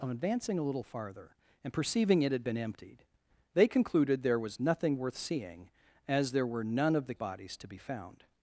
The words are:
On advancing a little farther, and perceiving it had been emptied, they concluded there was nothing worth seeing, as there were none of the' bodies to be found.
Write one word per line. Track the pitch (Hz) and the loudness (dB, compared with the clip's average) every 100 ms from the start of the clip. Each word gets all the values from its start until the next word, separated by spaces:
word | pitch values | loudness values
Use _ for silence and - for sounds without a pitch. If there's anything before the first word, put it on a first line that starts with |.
On | 131 | -6
advancing | 120 170 240 - 185 | -4 -2 -2 -2 -2
a | |
little | 143 135 | -2 -4
farther, | - 120 104 95 80 _ _ _ | -6 -10 -10 -12 -20 _ _ _
and | 123 | -6
perceiving | 165 147 233 208 185 | -4 -2 0 4 4
it | 139 | 4
had | 131 | 0
been | 120 113 | -2 -4
emptied, | 113 - 92 120 _ _ _ _ _ | -6 -8 -16 -20 _ _ _ _ _
they | 170 233 | 4 6
concluded | 262 233 170 139 131 | 6 4 4 4 4
there | 127 120 | 4 2
was | 110 101 | 0 -2
nothing | 139 165 165 135 | 0 2 0 0
worth | 127 | -4
seeing, | - - 160 92 85 92 _ _ _ - | -6 -6 -6 -6 -14 -20 _ _ _ -2
as | 139 135 | 0 2
there | 131 123 | 0 0
were | 117 | -2
none | 110 120 156 | -2 2 2
of | 156 | 2
the' | 127 | 0
bodies | 120 104 95 98 - | -6 -6 -8 -12 -14
to | 98 | -14
be | 95 | -14
found. | - 123 92 - _ _ | -10 -10 -10 -18 _ _